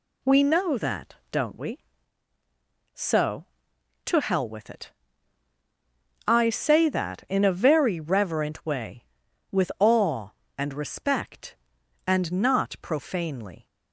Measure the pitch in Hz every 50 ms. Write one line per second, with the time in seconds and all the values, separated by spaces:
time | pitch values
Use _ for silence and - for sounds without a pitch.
0 | _ _ _ _ _ 269 269 277 285 285 311 349 392 359 294 220 - 131 104 82
1 | 65 _ - _ _ _ - 151 123 104 - - 131 175 262 _ _ _ _ _
2 | _ _ _ _ _ _ _ _ _ _ _ _ _ _ _ _ _ _ _ -
3 | - - - 202 156 117 104 127 170 _ _ _ _ _ _ _ _ _ _ _
4 | _ - - 311 - - 202 156 127 110 110 107 - - - _ - - _ _
5 | _ _ _ _ _ _ _ _ _ _ _ _ _ _ _ _ _ _ _ _
6 | _ _ _ _ _ - 233 240 233 233 220 - - - 302 320 330 311 226 156
7 | 101 87 92 - - _ 196 196 202 196 180 180 208 269 311 320 294 233 180 160
8 | 151 151 185 196 208 175 165 156 151 151 156 - _ 160 147 127 113 92 95 120
9 | _ _ _ _ _ _ _ _ _ _ - 190 185 - - _ 202 220 233 233
10 | 208 170 135 113 101 98 _ _ _ _ _ - 139 147 135 143 147 - - -
11 | _ 277 285 202 110 - - _ - - - _ _ _ _ _ _ _ _ _
12 | _ - 185 185 180 160 175 185 214 254 269 208 123 - - - - - 165 147
13 | - - - 180 170 165 143 123 110 95 87 - _ _ _ _ _ _